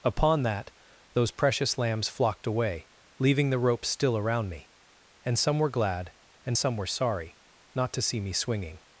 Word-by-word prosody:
Upon 155 -2 +3
that, 105 -4 -3 0.4
those 120 -2 +3
precious 140 -1 +2
lambs 110 -3 0
flocked 110 +1 -1
away, 110 -7 -1 0.3
leaving 140 +1 +4
the 130 -1 +1
rope 120 -1 +2
still 130 -5 +2
around 110 0 -1
me; 80 -5 -13 0.5
and 125 -1 0
some 150 +5 +4
were 155 0 +3
glad, 95 -8 -2 0.3
and 120 -2 +1
some 125 0 +2
were 100 -3 -4
sorry, 95 -6 -2 0.4
not 125 0 -1
to 130 - -1
see 115 +1 +1
me 100 -2 -5
swinging. 95 -4 -2
115 Hz, 175 wpm, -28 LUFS, 105-130 Hz, 0.5 s, leaving